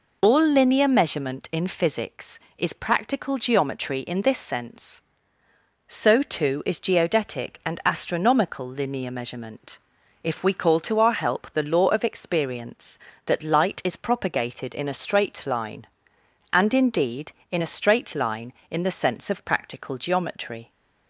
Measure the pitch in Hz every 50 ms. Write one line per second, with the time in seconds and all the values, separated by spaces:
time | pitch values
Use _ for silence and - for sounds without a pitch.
0 | _ _ _ _ - 208 254 302 320 311 294 269 262 254 262 269 285 277 262 220
1 | 170 156 - 151 139 131 127 139 - - - 160 175 185 - - 185 156 - -
2 | 110 - _ - - - - - - _ _ - - - - _ - - 226 -
3 | 214 - 277 269 - 269 277 247 - - 240 196 151 135 110 - - - 139 135
4 | - - 175 190 208 269 262 - - - 139 120 120 117 - - - - - -
5 | _ _ _ _ _ _ _ _ _ _ _ _ _ _ _ _ _ _ - -
6 | - 220 214 262 277 _ - - 160 139 135 147 - - 170 - - - 185 170
7 | 165 170 - 220 208 - - 135 120 - - - _ 170 165 - - 180 165 -
8 | - - 180 170 180 226 269 254 190 - - - 127 127 131 139 139 135 139 131
9 | 127 123 123 127 120 - - 120 117 110 107 - _ - - - _ _ _ _
10 | _ _ _ _ - 165 151 - - 190 190 - - 170 160 165 - - 220 214
11 | 220 233 220 - 160 127 131 - - - _ 156 147 147 160 175 190 - - 214
12 | - 220 - - - _ 185 160 143 131 127 120 117 120 - _ - - - -
13 | - - - _ _ - 151 - 156 156 156 151 165 202 - - - - - -
14 | - - 240 233 - 175 - 131 120 120 - - - 123 - - 143 143 - -
15 | - - - 202 208 - - - - 139 123 117 110 107 110 107 107 _ _ _
16 | _ _ _ _ _ _ _ _ _ _ - 180 196 214 240 262 262 247 - -
17 | 143 120 117 131 156 - _ _ _ _ - 170 170 160 - - - 208 214 247
18 | - - - 151 127 113 107 113 117 123 - _ _ _ - 170 175 185 - -
19 | - 135 117 - - - 196 - _ - 220 - - - - - - - 135 127
20 | - 170 180 185 175 - - - - - 117 113 113 _ _ _ _ _ _ _
21 | _